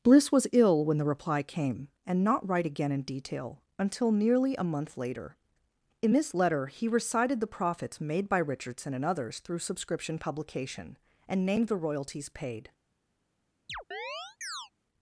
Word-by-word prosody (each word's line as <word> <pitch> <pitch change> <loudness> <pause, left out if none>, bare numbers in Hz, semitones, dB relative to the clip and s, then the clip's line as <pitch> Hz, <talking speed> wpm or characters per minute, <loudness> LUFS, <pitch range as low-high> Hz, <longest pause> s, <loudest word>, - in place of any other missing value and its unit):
Bliss 275 +4 +10
was 265 -6 +6
ill 200 -11 +7
when 155 0 +2
the 150 - 0
reply 145 0 0
came, 140 -3 -4 0.2
and 185 0 +2
not 210 -1 +3
write 175 -2 +2
again 145 -2 -2
in 140 0 -1
detail 135 +1 -8 0.2
until 200 +4 +1
nearly 245 +5 +4
a 185 - -3
month 155 -3 -3
later. 125 -2 -7 0.7
In 225 +1 +5
this 300 +3 +3
letter 165 -7 +2
he 220 +12 -4
recited 235 +2 +2
the 225 - 0
profits 175 -4 -4
made 170 +6 -2
by 195 - +4
Richardson 135 -3 -4
and 130 +3 -3
others 155 -10 -2
through 175 -1 -6
subscription 165 -3 -4
publication, 150 -4 -7 0.3
and 190 0 0
named 215 +4 +2
the 215 - +1
royalties 150 -3 -4
paid. 125 -7 -9
170 Hz, 150 wpm, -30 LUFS, 145-215 Hz, 0.7 s, Bliss